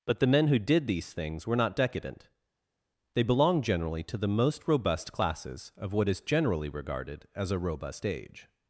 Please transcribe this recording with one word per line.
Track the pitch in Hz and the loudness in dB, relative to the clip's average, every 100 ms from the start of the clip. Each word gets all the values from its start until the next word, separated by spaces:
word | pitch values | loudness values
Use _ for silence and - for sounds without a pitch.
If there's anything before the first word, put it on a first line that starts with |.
But | - 117 | -2 2
the | 127 | 4
men | 143 156 | 6 6
who | 131 | 4
did | 101 165 127 | 4 2 2
these | 90 - | -2 -4
things | - 78 80 | -6 -6 -6
were | 113 | -2
not | 120 113 | 0 0
decadent; | 117 127 90 69 58 - _ _ _ _ _ _ _ _ | 0 -2 -2 -8 -12 -20 _ _ _ _ _ _ _ _
they | 120 | 0
belonged | 113 123 156 175 | 2 4 4 4
generally | 113 87 82 80 | 2 0 0 -4
to | 82 104 | -6 -2
the | 101 | 0
most | 104 131 - - | 2 2 0 0
robust | 147 98 78 - | 0 2 -2 -6
classes | - 90 76 69 64 - _ | -4 -4 -4 -10 -12 -16 _
of | 98 | -4
what | 104 101 | 0 0
is | 95 | 0
generally | - 151 147 82 73 | 0 0 2 0 -4
regarded | 73 69 65 65 71 - - | -6 -6 -6 -6 -12 -12 -8
as | 92 | -2
a | 95 | -2
robust | 87 76 71 - 104 | -2 -4 -8 -6 -6
age. | 73 50 - - _ | -6 -10 -20 -20 _